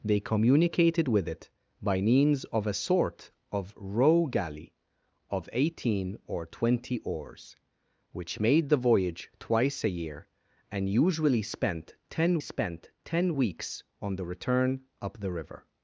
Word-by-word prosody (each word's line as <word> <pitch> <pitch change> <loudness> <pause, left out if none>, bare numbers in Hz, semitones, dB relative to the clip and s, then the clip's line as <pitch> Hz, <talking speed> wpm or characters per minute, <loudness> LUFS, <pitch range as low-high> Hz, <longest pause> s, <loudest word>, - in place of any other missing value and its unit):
They 105 -1 +2
communicated 160 - +4
with 105 -7 +2
it - - -8 0.3
by 95 -2 0
means 135 +6 +4
of 110 -2 -2
a 105 - 0
sort - - 0 0.2
of 100 0 -4
row 130 +12 +4
galley, 85 - -4 0.6
of - - -4
eighteen 115 - -1
or 85 - -5
twenty 120 +6 -1
oars, - - -8 0.6
which 85 -1 -7
made 140 +8 +4
the 145 -5 +4
voyage 95 -8 +2
twice 120 +5 +1
a 110 - +3
year, 80 -5 -7 0.4
and 95 -1 -2
usually 150 - +3
spent 85 -5 -4
ten 165 0 +2
spent 85 - -5
ten 170 0 0
weeks 120 - -2 0.2
on 100 -2 -3
the 95 - -5
return 125 +9 0 0.2
up 100 +3 -7
the 100 -2 -4
river. 85 -4 -8
110 Hz, 140 wpm, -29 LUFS, 95-140 Hz, 0.6 s, communicated